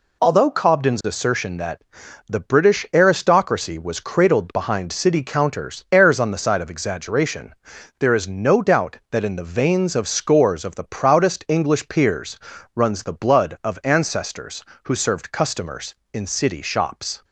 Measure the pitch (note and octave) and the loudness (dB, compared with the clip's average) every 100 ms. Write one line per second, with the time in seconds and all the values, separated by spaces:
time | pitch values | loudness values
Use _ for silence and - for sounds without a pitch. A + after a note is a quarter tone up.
0 | _ _ - E3 C#4 - F3 D#3 C3+ A#2 | _ _ 4 4 2 2 2 4 2 0
1 | G#2 - B2+ - G2+ F2 E2+ D#2 _ - | -4 -2 -2 -2 -4 -6 -8 -8 _ -20
2 | - - - G#2+ - C#3 G3 G3+ - D#3 | -20 -20 -8 -8 2 4 4 2 0 4
3 | F#3+ F3 - F3+ F#3+ G#2 - D#2+ E2+ D#2+ | 4 4 4 4 2 -4 -4 -8 -8 -8
4 | - - F3+ C3 F2 F#2+ F2+ G2+ F2 - | -4 2 4 2 0 -6 -2 -4 -4 -2
5 | F#3 E3 C3 D3 D3 G#2 C#2 - _ F#3 | 0 0 -2 0 0 -2 -10 -14 _ 6
6 | F#3 B2 A2+ G2 A#2 G2+ E2 D#2+ G#2 F2+ | 6 4 -2 -2 0 -2 -2 -8 -6 -8
7 | - A#2+ D#3 D#2+ A1+ _ - - - _ | -4 -2 -2 -6 -14 _ -20 -20 -20 _
8 | C3+ A2+ F#2+ F#2+ A#2 G#3+ G3 D3+ F2 - | 0 0 -2 -2 2 2 4 0 0 -12
9 | _ A2+ G#2 F2+ E2+ F2+ D3 F#3 F3+ B2+ | _ -4 -2 -6 -4 0 0 0 0 -2
10 | G2+ - - D3+ A#2+ E2 G2 - E2+ - | -4 -6 2 4 4 0 -8 -10 -12 0
11 | C3+ D#3 F#3 - - D#3+ D3 D3 - - | 4 4 2 -2 -2 0 2 0 0 0
12 | B2+ D2+ - - - - - - A#2 G2 | 2 0 -10 -18 -20 -20 -10 0 0 0
13 | - E2 A2+ C3+ F2+ E2+ A2 F2 C3 D#3 | -8 -6 2 2 2 -4 -8 -6 0 0
14 | D3+ G2+ - - - - - - - B2 | 0 -6 -8 -12 -14 -16 -18 -18 -6 -2
15 | - F#2 - - D3+ - E2+ C2 - _ | -2 -4 -6 -4 -4 -4 -10 -12 -14 _
16 | _ A2+ G2 - C3+ D#2+ - A2+ D2 - | _ -10 -8 -4 -4 -4 -6 -4 -4 -6
17 | - - _ | -12 -12 _